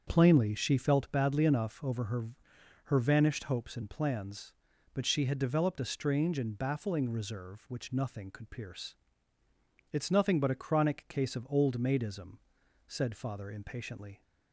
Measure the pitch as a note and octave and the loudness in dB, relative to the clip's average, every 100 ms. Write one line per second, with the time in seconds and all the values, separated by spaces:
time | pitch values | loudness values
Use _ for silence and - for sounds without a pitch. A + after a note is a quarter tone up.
0 | - E3 E3+ D#3 G#2+ G#2 - C3 - C#3+ | 2 6 8 8 6 -2 0 0 4 0
1 | - C#3 C#3 C#3+ D#3 C3 A2 - C#3 A#2+ | 2 -2 0 2 2 2 0 -6 -6 -4
2 | G#2+ A#2+ A2+ - _ - - _ - C#3 | -4 -4 -6 -14 _ -20 -20 _ 0 2
3 | A#2+ D3 D3+ - - B2 - A#2+ G#2+ - | 4 6 4 2 -4 -4 -4 -10 -10 -4
4 | D3+ A#2 G2 G2+ - _ _ _ _ - | -2 -2 -6 -12 -16 _ _ _ _ -6
5 | - - C3+ C#3 C3 D3+ F3+ - B2 - | -2 0 0 0 0 0 0 -2 -6 -2
6 | D3 C#3+ E3 D3 A2+ G2+ C3 D3 G#3 E3 | 0 2 2 0 -4 -4 -4 -4 -2 -2
7 | B2+ A2+ G2+ G#2 F2+ G2+ _ B2 - B2+ | 0 -2 -6 -8 -10 -14 _ -12 -4 -2
8 | C3 - F#2+ - A2+ - F#2+ - - _ | -2 -6 -12 -14 -14 -12 -12 -12 -16 _
9 | _ _ _ _ _ _ _ _ _ D3 | _ _ _ _ _ _ _ _ _ -6
10 | - F#3+ G3+ E3+ C3+ B2+ - D#3 D3+ C#3 | 2 2 4 2 2 0 0 2 2 0
11 | _ - C3 B2+ - C#3+ C#3+ A#2+ B2 C3+ | _ -2 -2 -4 -2 2 2 2 0 0
12 | A2 F#2+ E2+ G#2+ _ _ _ _ _ - | -2 -8 -14 -18 _ _ _ _ _ -4
13 | B2+ G#2+ A#2 G#2 G2+ G#2+ G2+ B2 - G#2+ | -4 -2 -8 -8 -8 -10 -10 -10 -10 -12
14 | G2+ G2 _ _ _ | -14 -18 _ _ _